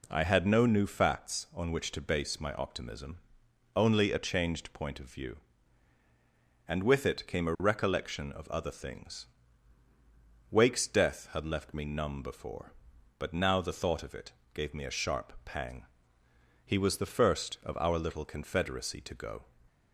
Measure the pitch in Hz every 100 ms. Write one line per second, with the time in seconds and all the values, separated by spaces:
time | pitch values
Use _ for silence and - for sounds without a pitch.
0 | - - 82 98 92 110 120 104 101 -
1 | 87 67 - - - 90 85 80 - -
2 | 71 78 69 - 73 - 67 - 58 55
3 | - 87 _ - _ _ _ 95 110 107
4 | 104 - - 92 85 80 - - 73 69
5 | 67 - 64 55 _ _ _ _ _ _
6 | _ _ _ _ _ _ - 87 101 135
7 | 95 76 - 90 82 82 98 107 101 90
8 | - - 71 - - 82 78 - 69 50
9 | - - - _ _ _ _ _ _ _
10 | _ _ - - _ 107 123 - - 104
11 | 80 - - 80 78 78 - 73 73 76
12 | 73 71 64 - - 50 - - - -
13 | - _ - 85 95 95 85 - 92 80
14 | 69 - - _ _ - 73 76 67 -
15 | - 67 - - - - 62 62 - _
16 | _ _ _ _ _ _ - 98 98 -
17 | 98 - 113 80 - - - - 85 85
18 | 80 78 76 76 - 95 82 64 - -
19 | - - 55 55 - _ - _ _